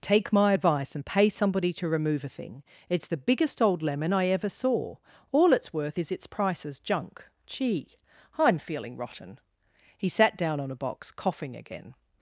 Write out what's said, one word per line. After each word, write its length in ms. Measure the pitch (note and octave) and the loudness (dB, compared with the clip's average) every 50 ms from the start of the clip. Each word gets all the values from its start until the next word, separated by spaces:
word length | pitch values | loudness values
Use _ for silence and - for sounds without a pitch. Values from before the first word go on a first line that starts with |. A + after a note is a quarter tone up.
"Take 320 | - - G#3 A3 G3+ - G#3+ | 2 4 4 4 4 4 2
my 200 | G3+ G3+ G3+ | 4 4 4
advice 440 | G3 F#3 - F3 D3+ C#3 C#3 - - | 2 4 4 2 2 2 -2 -6 -8
and 80 | D3 C3+ | -10 -8
pay 240 | - - G3 G#3 G#3+ | -2 2 4 4 4
somebody 440 | - - G#3 G3 F3+ F#3+ F3 F3+ E3 | 4 2 0 0 2 0 -2 -2 -2
to 140 | - F#3 E3 | -2 -2 0
remove 360 | D#3+ D#3 D#3 D3+ D3+ C#3+ - | 0 0 2 0 0 -2 -4
a 40 | C3 | -8
thing. 340 | - - - - G#2+ C3+ _ _ - - _ _ | -10 -10 -12 -12 -14 -18 _ _ -20 -20 _ _
It's 180 | F3 E3+ - | -4 -4 -2
the 100 | - E3+ | -4 -6
biggest 440 | C3+ - - B3+ - D#4+ D4 - - | -2 2 0 2 2 2 -2 2 2
old 220 | A#3+ G#3 F3+ D#3+ | 2 2 2 2
lemon 300 | D#3 D3+ C#3+ C#3+ D#3 E3+ | 0 -2 -2 0 0 0
I 160 | G3 F#3+ F#3 F#3 | 2 2 2 2
ever 200 | F#3+ F#3 G#3+ G3+ | 0 0 -2 -6
saw. 480 | - - - C4 B3+ F3 B2+ F2 - _ _ _ - - _ _ | -6 -2 0 0 0 0 -2 -6 -10 _ _ _ -20 -20 _ _
All 220 | - C#4+ F4 F4+ | 4 6 6 6
it's 220 | C#4 - - - - | 6 4 2 -4 -6
worth 260 | D#3 D3 D3+ - F3+ | -4 -4 -2 -4 -4
is 140 | E3 - | -4 -4
its 140 | F#3 - - | -4 -8 -8
price 380 | - - - G3+ F#3+ F3+ - - | -12 -4 -2 0 0 0 -2 -8
as 140 | D3+ C3+ - | -12 -12 -10
junk. 460 | _ - G3+ D#3+ F#2+ - _ - - _ _ _ _ | _ -2 -2 -2 -2 -8 _ -20 -20 _ _ _ _
Gee! 420 | - - - C4+ B3 G#3 D3+ - _ _ _ _ _ _ - _ _ _ - | -16 -6 -2 0 0 0 -2 -4 _ _ _ _ _ _ -20 _ _ _ 4
I'm 200 | D#4+ C4+ F#3 D3 | 4 4 4 2
feeling 380 | - - D#3+ C#3 G#2+ A#2 B2 | -2 -6 -6 -6 -6 -8 -8
rotten." 440 | B2 B2 - - - - F2+ G2 - _ _ _ _ _ _ _ _ _ _ _ | -8 -10 -10 -10 -16 -16 -16 -18 -20 _ _ _ _ _ _ _ _ _ _ _
He 120 | _ - F#3 | _ -4 -2
sat 280 | - - A3 - - - | 4 4 4 4 4 -2
down 220 | F3 D#3+ D#3 C#3+ | -2 -2 0 -2
on 100 | C#3 C3+ | -4 -6
a 60 | C#3 | -6
box, 340 | - C#3 B2+ - _ - - | -6 -6 -6 -6 _ -12 -16
coughing 460 | - - - F#3 D#3 - C#3+ C3+ A#2+ | -14 -2 -2 -2 -2 -2 -10 -10 -10
again. 380 | A2+ A2 - - - - A#2+ C3 _ _ _ _ _ | -12 -12 -12 -14 -12 -12 -16 -20 _ _ _ _ _